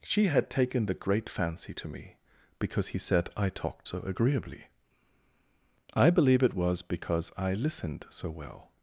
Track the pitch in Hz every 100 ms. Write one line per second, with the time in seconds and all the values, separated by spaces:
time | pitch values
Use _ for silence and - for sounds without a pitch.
0 | - 202 202 139 120 - 127 127 104 87
1 | - 104 - - 85 82 - - 80 -
2 | - _ _ _ _ _ 104 - 95 92
3 | - 90 87 - 98 - 73 - - 92
4 | 87 92 117 143 - - - _ _ _
5 | _ _ _ _ _ _ _ _ - -
6 | 131 175 135 127 131 95 90 90 - 90
7 | - 85 85 - 95 98 147 - 85 69
8 | - - 82 80 71 50 - _